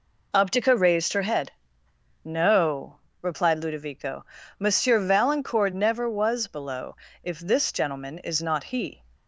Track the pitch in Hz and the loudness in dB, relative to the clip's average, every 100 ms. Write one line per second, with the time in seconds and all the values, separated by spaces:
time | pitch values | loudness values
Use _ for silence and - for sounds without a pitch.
0 | _ _ _ 196 196 254 262 240 180 170 | _ _ _ 2 2 2 4 4 4 4
1 | 160 202 196 151 143 _ _ _ _ _ | 0 -2 0 -2 -2 _ _ _ _ _
2 | _ _ 160 160 175 214 165 139 - - | _ _ -6 2 4 4 4 -2 -8 -18
3 | _ _ 180 - 175 160 160 151 151 135 | _ _ -6 0 2 2 -2 -4 -8 -8
4 | 139 139 - - - _ 202 - 254 226 | -8 -8 -14 -20 -20 _ 0 0 2 2
5 | 190 196 254 294 - 226 196 185 214 226 | 4 2 2 0 -2 0 0 2 0 0
6 | 240 208 214 240 - 151 139 131 135 - | -4 0 -2 -2 -6 -8 -6 -8 -8 -14
7 | - - 180 165 170 262 - - 147 135 | -20 -12 -10 -8 -2 0 0 -2 -4 -4
8 | 135 143 - 156 165 151 - 254 185 - | -8 -10 -6 -4 -2 -4 -4 -6 -6 -10
9 | _ _ | _ _